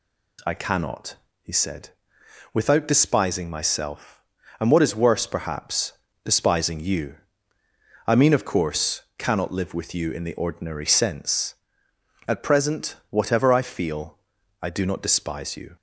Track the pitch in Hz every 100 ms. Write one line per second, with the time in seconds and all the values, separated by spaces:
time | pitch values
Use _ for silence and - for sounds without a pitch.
0 | _ _ _ - - 85 - 92 78 -
1 | - - _ _ - 90 - 73 - _
2 | _ _ - - - 117 - 147 156 147
3 | - 113 92 90 85 80 80 - 76 73
4 | - _ _ _ - - 113 160 147 107
5 | 120 107 - - - 73 - - - _
6 | _ _ - - 104 85 82 80 82 92
7 | 71 71 _ _ _ _ _ _ _ -
8 | - 117 147 147 - 98 78 - - -
9 | _ - - 104 90 92 87 85 - 87
10 | 82 82 82 - 85 82 82 78 76 -
11 | 110 73 - - - _ _ _ _ _
12 | _ _ - 113 - 143 139 156 - -
13 | _ 104 104 117 127 127 127 - 82 76
14 | 78 _ _ _ _ _ 87 85 92 -
15 | 98 - - 71 71 - - -